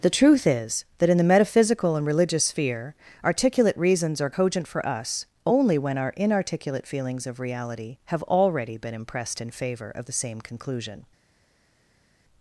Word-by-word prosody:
The 180 - +4
truth 270 - +6
is 115 -7 0
that 170 0 +4
in 180 - +5
the 175 - +4
metaphysical 205 0 +5
and 150 -1 -2
religious 160 0 +2
sphere, 135 -2 -1 0.3
articulate 245 +4 +3
reasons 170 -3 +1
are 140 -2 -1
cogent 185 +3 -1
for - - -5
us - - -4 0.2
only 245 - +4
when 140 -1 -3
our 130 -1 -3
inarticulate 180 -9 -2
feelings 130 -2 -6
of 130 0 -10
reality 120 -1 -8
have 170 -3 -4
already 165 -12 +1
been 115 +1 -10
impressed 115 +2 -7
in 115 0 -9
favor 120 -5 -8
of 120 +3 -12
the - - -14
same 115 -4 -4
conclusion. 120 -3 -10
145 Hz, 160 wpm, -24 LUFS, 120-180 Hz, 0.3 s, truth